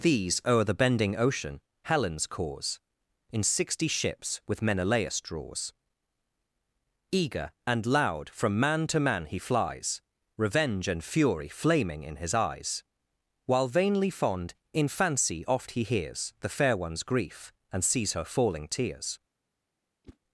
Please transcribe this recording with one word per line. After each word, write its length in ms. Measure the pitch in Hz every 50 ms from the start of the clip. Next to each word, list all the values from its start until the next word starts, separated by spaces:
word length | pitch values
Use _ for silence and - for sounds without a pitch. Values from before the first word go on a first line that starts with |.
These, 400 | - 175 147 110 92 87 - - -
o'er 160 | 123 123 113 107
the 100 | 104 98
bending 420 | - 131 127 127 110 110 98 101
ocean, 440 | - 117 139 135 - - 73 71 - _ _ _ _ _
Helen's 420 | - 160 151 113 87 80 78 -
cause, 540 | - - - 90 76 69 - - - - - _ _ _ _ _ _ _ _ _ _
In 120 | - 110 101
sixty 440 | - - - 175 - - - 160
ships 540 | 151 - - - 98 - _ - - - - _
with 140 | - 104 -
Menelaus 600 | 110 110 101 92 90 95 120 117 92 73 - -
draws: 520 | - - 87 78 67 - - - - - _ _ _ _ _ _ _ _ _ _ _ _ _ _ _ _ _ _ _ _ _ _ _ _ _ _ _ _
Eager 400 | - 190 170 120 - 85 73 - _ _ _
and 180 | 123 120 117 101
loud 420 | 117 135 147 143 104 82 76 71
from 320 | - - - - 110 101 107
man 280 | 131 147 156 160 160
to 120 | 156 - 156
man 280 | 143 139 113 92 -
he 100 | - -
flies, 640 | 87 - - 127 117 95 76 67 64 - - - - _ _ _ _ _ _ _
Revenge 500 | - 110 101 - 151 156 131 104 92 87
and 160 | 98 87 82 -
fury 460 | - - 160 151 127 92 78 73 76
flaming 520 | - - - 151 165 156 110 87 76 78
in 140 | 73 73 78
his 180 | 71 85 82 113
eyes; 500 | 113 107 82 67 67 - - - - _ _ _ _ _ _ _ _ _ _ _ _ _
While 220 | - 127 127 135
vainly 420 | 123 120 175 190 202 202 196 196 190
fond, 460 | - - - 117 95 90 87 85 - _ _ _ -
in 140 | 160 151
fancy 580 | 139 - - 196 175 147 127 - - 87 80 87
oft 260 | - 127 127 - -
he 120 | - 123 113
hears 500 | - 127 101 80 65 60 - - - _ _
The 100 | - 101
fair 260 | - - 147 131 117
one's 280 | 92 87 82 82 80 -
grief, 500 | - 123 127 92 73 - - - - _ _ _ _
and 120 | - 95 90
sees 300 | - - 131 107 95
her 120 | - 87 78
falling 460 | - - 139 123 107 85 76 76 76
tears. 500 | - - 127 98 71 65 - - - - _ _ _ _ _ _ _ _ _ _ _ _ _ _ _ _ _ - - _ _ _